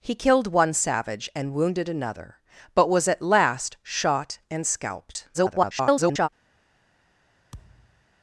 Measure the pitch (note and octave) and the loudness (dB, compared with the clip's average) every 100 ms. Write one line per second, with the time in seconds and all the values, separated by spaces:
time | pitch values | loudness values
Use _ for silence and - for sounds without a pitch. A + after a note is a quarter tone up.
0 | - A#3 C4+ C4 G#3+ E3+ D#3+ D3+ E3 A2+ | -8 -2 4 4 4 2 2 2 -2 -2
1 | A2+ G#2+ - D3 C#3 C#3 E3+ F3+ E3+ D#3+ | -4 -10 -10 -8 -6 -2 -2 -2 -6 -6
2 | A#2+ F#2+ - _ _ - - - D#3+ F3+ | -6 -8 -16 _ _ -20 -2 2 4 4
3 | F#3 - E3+ G#3 D3 B2+ - - - - | 2 -2 2 4 4 0 -10 -12 -8 -2
4 | E3+ C#3 D3 - _ D#3+ D#3+ - A2+ F#2 | 0 0 -4 -16 _ -6 -4 -6 -8 -10
5 | - - - - F#3 F#3 G3+ - C3 F#3 | -12 -14 -10 -2 0 2 0 2 2 2
6 | E3+ D3 E3 _ _ _ _ _ _ _ | 2 2 -2 _ _ _ _ _ _ _
7 | _ _ _ _ _ - _ _ _ _ | _ _ _ _ _ -20 _ _ _ _
8 | _ _ | _ _